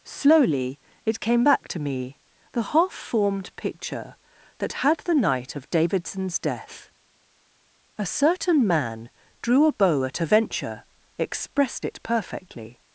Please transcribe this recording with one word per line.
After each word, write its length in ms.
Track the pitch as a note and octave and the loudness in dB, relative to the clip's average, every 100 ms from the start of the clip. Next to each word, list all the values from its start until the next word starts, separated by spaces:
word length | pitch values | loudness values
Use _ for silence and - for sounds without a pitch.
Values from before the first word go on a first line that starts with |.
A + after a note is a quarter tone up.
Slowly 760 | - - C#4 D#4+ A3+ C#3 B2+ C#3 _ _ | -16 0 6 6 4 2 -2 -6 _ _
it 140 | - A3+ | -4 -2
came 240 | A3+ A#3+ | 0 4
back 260 | B3 - - | 4 2 -2
to 120 | E3 | -6
me, 400 | D3 C3 B2+ - _ _ _ | -4 -4 -6 -10 _ _ _
the 220 | A#3+ G3+ | -6 0
half 180 | D#4 F#4 | 2 2
formed 640 | - - A3 G3+ G3 F#3 - | -2 -4 0 0 -2 -8 -6
picture 600 | G3 - - B2 A2+ - _ _ - _ | -8 -6 -8 -8 -10 -16 _ _ -20 _
that 240 | - - | -6 0
had 140 | C#4 D#4+ | 0 0
the 140 | - | 0
night 420 | D#4+ F3+ C3 B2+ C#3 | 2 2 0 -4 -10
of 140 | - | -2
Davidson's 680 | E3 E3+ F#3 - F#3+ F#3+ - | 0 2 0 -4 -6 -6 -4
death. 520 | D3+ A#2+ - - - _ _ _ _ _ _ _ _ _ _ - | -4 -6 -10 -20 -20 _ _ _ _ _ _ _ _ _ _ -8
"A 80 | G3 | -6
certain 600 | - D4 F4+ - D#4 G#3+ | 0 0 2 2 2 4
man 440 | E3 A#2+ A2+ A#2 _ _ _ | 2 0 -8 -14 _ _ _
drew 240 | - B3+ D#4 | 0 4 4
a 60 | |
bow 320 | - F#3+ D3 | 4 2 2
at 160 | C3 - | 0 -2
a 60 | E3 | 2
venture," 600 | G#3+ G#3+ - A#2+ A2 - _ _ - | 2 2 -6 -8 -10 -14 _ _ -6
expressed 680 | D#3+ - - - C4+ - | -6 -6 -4 0 0 -2
it 160 | - - | -8 -8
perfectly. 760 | - A#3 - - - B2+ A2 A#2+ _ | -4 -4 -4 -12 -12 -14 -14 -16 _